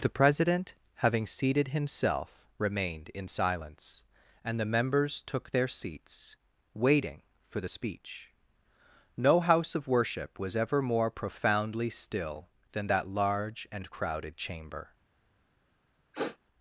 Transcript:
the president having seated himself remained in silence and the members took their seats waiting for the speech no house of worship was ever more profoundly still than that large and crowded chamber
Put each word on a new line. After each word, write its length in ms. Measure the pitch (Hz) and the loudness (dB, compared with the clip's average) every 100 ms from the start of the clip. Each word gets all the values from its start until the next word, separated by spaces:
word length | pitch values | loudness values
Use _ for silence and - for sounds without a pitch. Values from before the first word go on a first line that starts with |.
the 80 | 123 | -2
president 640 | - 143 147 165 175 185 - _ | 4 4 6 2 2 -2 -14 _
having 320 | - 120 113 110 | 0 2 2 -2
seated 400 | - 131 135 139 | 0 2 2 0
himself 800 | 147 147 - 107 69 78 - _ _ | -2 -2 0 0 0 -6 -16 _ _
remained 520 | 104 101 92 80 78 | -2 0 -4 -6 -10
in 180 | 98 | -10
silence 800 | 92 - 92 90 78 76 - - _ _ _ _ | -6 0 0 0 -6 -12 -14 -14 _ _ _ _
and 120 | 117 113 | -4 -2
the 60 | |
members 580 | 107 113 127 143 143 - | 2 2 4 2 2 -2
took 300 | - 127 - | -4 -6 -2
their 160 | 123 127 | 0 0
seats 720 | - 98 80 - - - - _ _ _ | -2 -4 -8 -14 -14 -14 -16 _ _ _
waiting 480 | 110 123 147 87 71 _ _ _ | 2 4 6 2 -10 _ _ _
for 100 | 104 | -4
the 80 | 90 | -4
speech 680 | - 117 - - - - _ _ _ _ _ _ - _ - | -4 -6 -8 -14 -18 -18 _ _ _ _ _ _ -20 _ 2
no 220 | 131 170 | 6 6
house 340 | 170 165 165 | 6 4 4
of 140 | 160 135 | -4 2
worship 500 | 123 117 - - - | 2 2 -4 -8 -6
was 180 | 95 110 | -2 0
ever 280 | 113 143 | 2 0
more 260 | 131 117 113 | 2 2 0
profoundly 800 | - 101 - 113 104 110 110 120 | -2 -8 0 2 2 0 -2 -4
still 580 | - - 104 80 76 - _ _ | -4 -4 -4 -4 -8 -14 _ _
than 120 | 107 101 | -6 0
that 220 | 95 - | 0 2
large 600 | 101 101 101 107 113 - | 0 0 0 -4 -10 -10
and 200 | 101 92 | -10 -10
crowded 460 | - 90 78 78 | -4 -2 -2 -6
chamber 540 | - - 82 78 78 - _ _ _ _ _ _ _ _ _ _ _ _ - - - _ _ | -10 -10 -8 -10 -12 -12 _ _ _ _ _ _ _ _ _ _ _ _ -6 -6 -6 _ _